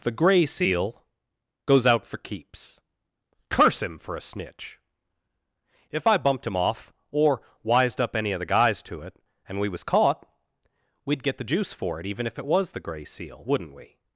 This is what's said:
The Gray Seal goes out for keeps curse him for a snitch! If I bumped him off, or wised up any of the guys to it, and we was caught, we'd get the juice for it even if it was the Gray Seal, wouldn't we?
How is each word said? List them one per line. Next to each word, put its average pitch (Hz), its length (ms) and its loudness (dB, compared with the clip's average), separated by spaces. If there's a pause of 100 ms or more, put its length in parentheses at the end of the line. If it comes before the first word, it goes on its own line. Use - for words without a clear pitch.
The - 60 -2
Gray 165 380 4
Seal 95 560 -2 (640)
goes 135 180 6
out 120 220 4
for - 100 -12
keeps - 640 -12 (720)
curse - 340 4
him 85 160 -8
for - 160 -8
a 80 60 -8
snitch! - 580 -12 (1120)
If 151 160 -2
I 220 100 4
bumped 135 300 0
him 101 80 -2
off, 92 360 0 (200)
or 147 320 2 (180)
wised 123 400 2
up 117 140 -2
any 107 160 -2
of 92 80 -2
the 87 80 -4
guys 107 360 2
to 82 180 -10
it, 87 140 -14 (320)
and 98 120 -4
we 104 100 0
was 87 140 -8
caught, 185 420 2 (800)
we'd 139 160 -2
get 131 160 -4
the 131 60 -8
juice 156 280 -2
for 82 280 -4
it 90 80 -8
even 104 180 -6
if - 140 -6
it 110 80 -8
was 180 240 0
the - 80 -8
Gray 80 260 -8
Seal, - 400 -12
wouldn't 92 300 -4
we? - 220 -20 (180)